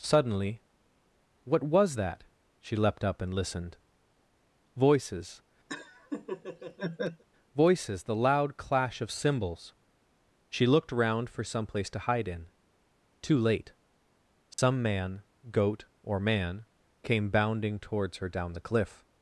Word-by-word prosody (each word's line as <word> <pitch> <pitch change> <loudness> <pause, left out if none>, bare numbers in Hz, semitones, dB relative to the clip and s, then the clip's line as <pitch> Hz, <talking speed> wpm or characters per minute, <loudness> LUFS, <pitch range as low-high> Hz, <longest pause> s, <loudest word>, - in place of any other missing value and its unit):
Suddenly 110 -8 +2 0.8
what 165 -1 +2
was 170 - +5
that? 95 -6 -4 0.4
she 115 - -5
leapt 105 -1 +2
up 95 -2 -1
and 95 0 -5
listened. 90 -2 -4 1.0
Voices, 130 -9 +3 2.1
voices, 150 - +4
the 110 - -2
loud 140 +4 +3
clash 130 -4 0
of 115 - -4
cymbals! 120 - -2 0.8
She 125 - +3
looked 145 +1 +4
round 115 0 +1
for 115 +1 -6
some 110 0 -4
place 100 -2 -4
to - - -7
hide 120 -4 0
in. 85 -1 -9 0.7
Too 155 - +4
late! 115 -3 +1 0.8
Some 130 -1 +2
man 95 -2 -2 0.3
(goat 105 -1 +1 0.2
or 100 -2 -3
man) 105 -1 0 0.4
came 105 -4 +1
bounding 105 0 +1
towards 100 -2 -4
her 95 - -6
down 85 -2 -5
the 85 - -11
cliff. 110 -5 -1
110 Hz, 120 wpm, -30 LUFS, 95-125 Hz, 2.1 s, was